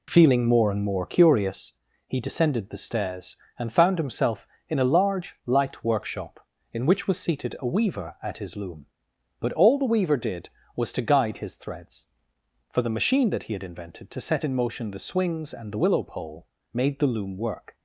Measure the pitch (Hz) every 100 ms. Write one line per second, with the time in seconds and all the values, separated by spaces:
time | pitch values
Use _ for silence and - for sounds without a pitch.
0 | - 170 156 123 120 120 107 101 101 95
1 | 90 - 170 123 98 - - _ _ _
2 | _ 127 - - 160 123 101 - - 113
3 | 95 92 - - _ - 117 - 180 180
4 | 143 - 127 110 _ _ _ 139 127 160
5 | 196 190 - _ - 135 139 - 113 110
6 | - - 82 - _ _ _ 113 131 185
7 | - 185 - 151 123 - 127 170 226 110
8 | 82 - 107 - 98 104 98 80 - _
9 | _ _ _ _ 117 156 196 277 262 226
10 | 165 139 117 87 - _ _ - 120 -
11 | 117 143 113 107 98 - - 87 85 -
12 | - _ _ _ _ _ _ - 117 110
13 | - 269 233 113 - 98 92 87 85 -
14 | - 135 - 151 147 127 120 - 113 98
15 | - 180 180 160 156 - 107 104 180 165
16 | - 95 80 80 - _ _ 120 135 139
17 | 139 110 98 95 113 87 - _